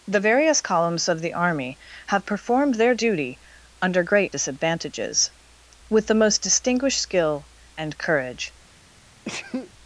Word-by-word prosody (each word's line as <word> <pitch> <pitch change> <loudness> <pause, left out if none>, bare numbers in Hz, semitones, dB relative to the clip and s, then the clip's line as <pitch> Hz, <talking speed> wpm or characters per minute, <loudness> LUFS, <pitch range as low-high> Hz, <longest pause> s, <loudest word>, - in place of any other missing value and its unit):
The 210 +1 +2
various 270 +9 +4
columns 170 -1 0
of 170 -3 -1
the 170 -1 -5
Army 155 -7 -2 0.3
have 200 -1 0
performed 245 +7 0
their 235 +3 +4
duty 195 - -2 0.4
under 185 -1 +2
great 190 -4 +1
disadvantages 165 - -1 0.6
with 220 -1 +2
the 220 - +2
most 215 -1 +4
distinguished 250 +7 +2
skill 155 -6 -1 0.3
and 155 -1 -8
courage. 135 -7 -3
185 Hz, 120 wpm, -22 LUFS, 160-220 Hz, 0.6 s, various